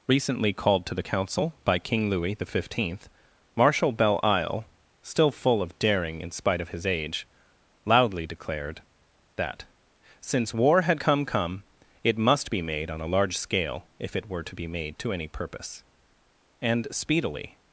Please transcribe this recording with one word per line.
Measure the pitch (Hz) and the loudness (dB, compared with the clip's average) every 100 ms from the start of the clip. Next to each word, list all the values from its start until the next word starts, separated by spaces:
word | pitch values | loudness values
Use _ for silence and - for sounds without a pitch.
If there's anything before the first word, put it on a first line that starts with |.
| - | 4
Recently | 135 - 127 107 | 2 2 0 0
called | 95 107 95 - | 2 4 4 0
to | |
the | 90 | -6
council | - 101 98 - 160 - | -2 -2 0 0 -2 0
by | - 90 | 0 0
King | - 113 104 | 0 0 2
Louis | 95 87 | 0 -2
the | 104 | -4
Fifteenth., | 90 98 - - 92 92 - _ _ _ _ - | -2 -4 -2 -4 -4 -6 -14 _ _ _ _ 2
Marshal | 131 151 156 | 4 4 0
Belle | 110 110 104 | 2 2 4
Isle, | 107 95 82 110 - _ _ _ | 2 2 0 -6 -8 _ _ _
still | - - 156 | -6 2 2
full | - 131 113 | 2 2 2
of | 92 - | 0 0
daring | 107 98 82 80 | 2 2 0 -6
in | 85 | -10
spite | - 101 90 | -2 0 0
of | 87 | -2
his | 85 95 | -4 -2
age, | 87 78 - - _ _ _ _ _ | -2 -2 -8 -10 _ _ _ _ _
loudly | 107 120 120 90 | 4 4 4 0
declared | 80 85 - 78 73 80 _ _ _ _ _ - | -8 -8 -8 -6 -6 -10 _ _ _ _ _ -6
that, | 78 - - _ _ _ _ _ | -6 -8 -18 _ _ _ _ _
"since | - 135 113 | -2 -2 0
war | 113 131 180 | 2 4 6
had | 165 156 | 4 2
come | - 143 | 2 2
come, | 139 107 87 92 _ _ _ _ | 2 0 -2 -6 _ _ _ _
it | 117 110 | 0 4
must | 113 143 - | 4 4 2
be | 101 | -4
made | 82 76 80 | -2 -4 -4
on | 80 | -6
a | 80 | 0
large | 92 98 90 | 2 2 -2
scale | - 98 80 64 - _ | -4 -2 -2 -6 -12 _
if | 117 101 | -6 -6
it | 107 | -6
were | 90 | -8
to | 80 - | -8 -8
be | 82 | -8
made | 85 78 78 | -6 -8 -6
to | 120 | -6
any | 92 78 | -6 -6
purpose, | - 85 - - - _ _ _ _ _ _ _ _ | -8 -10 -10 -14 -16 _ _ _ _ _ _ _ _
and | 120 117 110 | -2 0 -2
speedily." | - - 156 120 73 - _ _ | -8 -2 0 0 -6 -12 _ _